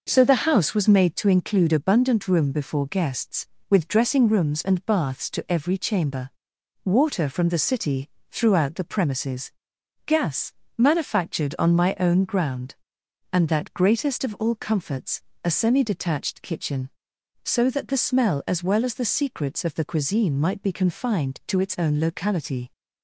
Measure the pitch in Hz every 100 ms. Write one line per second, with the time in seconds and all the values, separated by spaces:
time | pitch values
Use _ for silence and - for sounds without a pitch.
0 | - - 254 254 320 269 156 214 196 196
1 | 180 - 208 185 - 202 165 156 170 220
2 | 254 226 - 175 143 143 139 147 139 190
3 | 151 127 - - - - - 196 156 214
4 | 240 277 226 214 151 151 - 185 - 202
5 | 139 135 - - - 175 170 190 - 202
6 | 151 131 131 _ _ _ _ _ - 208
7 | 302 - 143 - 175 170 - 247 151 135
8 | 143 _ _ - 226 185 143 - - -
9 | 156 131 139 127 - _ _ _ _ _
10 | - 311 226 - - _ - - 254 339
11 | - 202 165 - 147 - 170 170 180 -
12 | 180 180 190 196 151 127 127 - _ _
13 | _ _ _ 180 160 156 - - 185 226
14 | 294 - 240 208 220 233 - 208 - 135
15 | - - - - 175 - 226 262 233 185
16 | 175 156 - - - 165 - 135 131 _
17 | _ _ _ _ - - 247 262 - 269
18 | - 247 226 143 - 180 180 214 247 -
19 | 240 - 277 - 143 - 170 - 147 160
20 | 143 220 196 139 156 196 202 - 185 -
21 | 247 202 135 - - 185 190 - 160 147
22 | 160 - 190 185 - 127 123 _ _ _